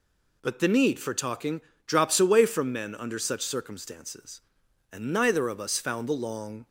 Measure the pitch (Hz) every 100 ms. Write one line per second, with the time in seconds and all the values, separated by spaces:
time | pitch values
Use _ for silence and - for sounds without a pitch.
0 | _ _ _ _ 135 - 170 240 254 -
1 | - 120 131 117 147 160 _ _ - 156
2 | 156 - 185 220 220 165 131 120 107 107
3 | 117 113 - 117 - 131 - 98 - 82
4 | - - - - _ _ _ _ _ 95
5 | 117 185 240 170 120 101 104 - 135 117
6 | 117 147 117 110 107 107 -